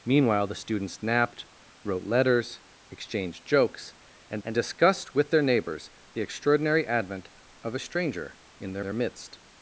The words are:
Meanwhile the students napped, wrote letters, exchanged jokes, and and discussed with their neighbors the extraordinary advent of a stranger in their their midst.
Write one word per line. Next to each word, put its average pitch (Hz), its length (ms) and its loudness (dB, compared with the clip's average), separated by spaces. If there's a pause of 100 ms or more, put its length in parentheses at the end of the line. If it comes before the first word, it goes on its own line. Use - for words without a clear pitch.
Meanwhile 117 420 4
the 101 80 -6
students 101 480 -6
napped, 117 420 0 (380)
wrote 92 200 -2
letters, 120 580 2 (280)
exchanged 92 560 -8
jokes, - 480 0 (360)
and 107 140 -6
and 113 120 -6
discussed 165 600 2
with 143 160 2
their 156 120 4
neighbors 113 480 0 (240)
the 120 60 -4
extraordinary 151 680 0
advent 98 420 -4 (340)
of 113 120 -6
a 127 40 -6
stranger 107 580 -4 (240)
in 95 120 -8
their 98 120 -6
their 98 120 -6
midst. - 460 -4 (240)